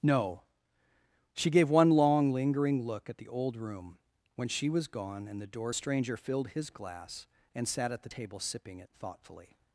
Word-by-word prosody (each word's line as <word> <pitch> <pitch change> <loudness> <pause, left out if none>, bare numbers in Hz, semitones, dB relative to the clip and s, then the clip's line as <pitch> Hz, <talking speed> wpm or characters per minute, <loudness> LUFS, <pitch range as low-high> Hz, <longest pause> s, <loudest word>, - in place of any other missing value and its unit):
"No." 130 -12 +2 0.9
She 170 - +1
gave 165 -2 +6
one 165 +2 +8
long, 145 -2 +6
lingering 140 0 +1
look 110 -2 -8
at 120 - -10
the - - -17
old 125 0 -4
room. 100 -6 -11 0.4
When 125 0 -4
she 140 +5 -1
was 165 -1 0
gone, 100 -3 -9
and 100 -1 -10
the 105 - -11
door 115 +3 -6
stranger 130 -3 -1
filled 135 +2 -4
his 155 -1 -6
glass, 90 -1 -12 0.3
and 120 0 -4
sat 120 -1 -1
at 120 - -8
the - - -14
table - - -11
sipping 90 -1 -6
it - - -21
thoughtfully. - - -15
125 Hz, 185 wpm, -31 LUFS, 105-145 Hz, 0.9 s, one